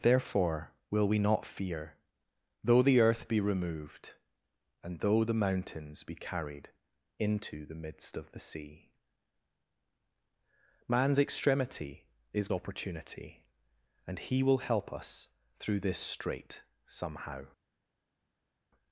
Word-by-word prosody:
'Therefore 90 - +3 0.2
will 105 0 +3
we 105 +1 +3
not 105 +1 +3
fear 80 -5 -6 0.7
though 120 +1 +7
the 130 -1 +7
earth 115 0 +4
be 110 - +2
removed 90 -7 -3 0.7
and 85 -1 -8
though 110 +2 +4
the 110 0 0
mountains 90 -6 -2
be - - -10
carried 75 -5 -7 0.5
into 105 -8 -2
the 80 - -12
midst 80 -1 -3
of - - -9
the - - -12
sea.' 75 0 -4 2.0
'Man's 135 +4 +4
extremity 130 - +2 0.3
is 105 -1 +2
Opportunity,' 90 - -4 0.6
and - - -7
He 130 +1 0
will 135 -1 +5
help 110 -6 -1
us - - -2 0.3
through 105 -1 -2
this 95 -1 0
strait - - +1 0.2
somehow." 70 -2 -2
100 Hz, 110 wpm, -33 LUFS, 80-115 Hz, 2.0 s, though